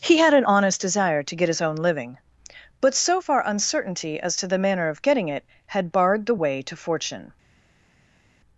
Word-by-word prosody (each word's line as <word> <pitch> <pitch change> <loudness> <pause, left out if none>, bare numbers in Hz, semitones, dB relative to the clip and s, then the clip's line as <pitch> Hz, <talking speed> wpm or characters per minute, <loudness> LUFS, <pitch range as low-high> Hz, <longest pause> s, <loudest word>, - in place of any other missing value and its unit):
He 340 -2 +6
had 320 -1 +6
an 275 -4 +6
honest 200 -3 +3
desire 185 -6 0
to 145 - -9
get 175 0 0
his 165 +1 -1
own 160 -2 -1
living; 150 -6 -3 0.6
but 270 -1 +3
so 355 +5 +3
far 300 -9 0
uncertainty 195 - -2
as 175 -1 -2
to 195 - -2
the 190 0 -1
manner 190 -4 0
of 155 - -8
getting 260 - +1
it 140 -2 -6 0.2
had 190 -4 -4
barred 195 +3 +2
the 240 - +2
way 145 -9 -2
to 165 - -11
fortune. 160 0 -6
185 Hz, 190 wpm, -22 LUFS, 160-215 Hz, 0.6 s, He